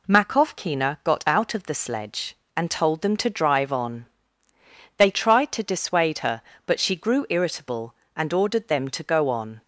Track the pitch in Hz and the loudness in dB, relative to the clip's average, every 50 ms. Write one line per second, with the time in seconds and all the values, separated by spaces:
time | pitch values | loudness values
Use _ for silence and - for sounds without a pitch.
0 | _ - 196 208 202 - - 277 302 - - - - 170 143 135 135 135 151 _ | _ 4 4 4 4 4 2 2 2 2 0 -8 -6 -4 -2 0 0 -2 -2 _
1 | _ 165 151 - - 151 151 190 220 - - 202 - - 147 - - - 117 107 | _ 0 0 2 2 2 2 2 0 0 -6 -8 -6 -6 -6 -6 -4 -6 -6 -6
2 | 107 107 - - - - - _ _ _ _ 156 175 165 - - 165 156 160 160 | -6 -8 -10 -10 -10 -10 -12 _ _ _ _ -4 -4 -4 -2 0 2 2 2 2
3 | - 202 214 202 - 240 196 - 170 147 143 139 139 135 139 127 120 120 117 117 | 0 -2 0 0 -2 -4 -2 0 2 2 4 2 2 0 -2 -2 -2 -4 -6 -10
4 | 117 _ _ _ _ _ _ _ _ _ _ _ _ - - - - _ _ - | -12 _ _ _ _ _ _ _ _ _ _ _ _ -20 -20 -20 -20 _ _ 4
5 | 202 196 - - - 226 220 247 294 - - - 208 - 190 - - - - 175 | 4 4 4 0 2 4 4 4 4 0 -4 -8 -4 -4 -4 -4 -4 0 2 2
6 | 165 160 156 - - 123 117 113 _ - - - _ - 165 - - - 190 165 | 2 2 -2 -2 -4 -4 -4 -4 _ -20 -20 -16 _ -2 -2 -2 0 -4 -4 -2
7 | - 214 247 277 269 - 170 175 180 160 - - - - 123 117 113 117 _ _ | 0 0 0 0 0 0 0 0 0 -2 -4 -8 -8 -6 -6 -6 -6 -10 _ _
8 | _ _ _ 139 160 151 170 185 196 208 214 226 214 - 156 135 135 135 - - | _ _ _ -6 -4 0 0 0 0 2 0 -4 0 0 -2 0 0 -4 -8 -10
9 | 151 - 165 160 151 135 123 113 110 110 110 110 _ | -4 0 2 2 2 2 0 -2 -4 -8 -12 -16 _